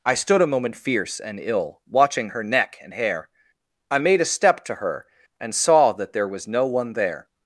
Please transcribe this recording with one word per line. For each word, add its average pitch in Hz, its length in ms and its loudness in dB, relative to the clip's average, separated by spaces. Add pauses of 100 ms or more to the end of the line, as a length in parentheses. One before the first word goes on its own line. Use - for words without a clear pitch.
I 127 100 2
stood 196 260 2
a 170 60 4
moment 123 280 -2
fierce 110 440 -4
and 104 200 -12
ill, 90 480 -4
Watching 127 420 2
her 110 160 -10
neck 110 380 -2
and - 120 -20
hair. 95 360 -4 (600)
I 139 80 0
made 175 220 4
a 160 40 2
step - 400 2
to 113 100 -8
her; 85 320 -6 (340)
and 113 140 -10
saw 151 380 4
That 95 200 -8
there 104 160 -2
was 98 180 -10
no 120 200 -2
one 123 260 -4
there. 90 360 -4 (160)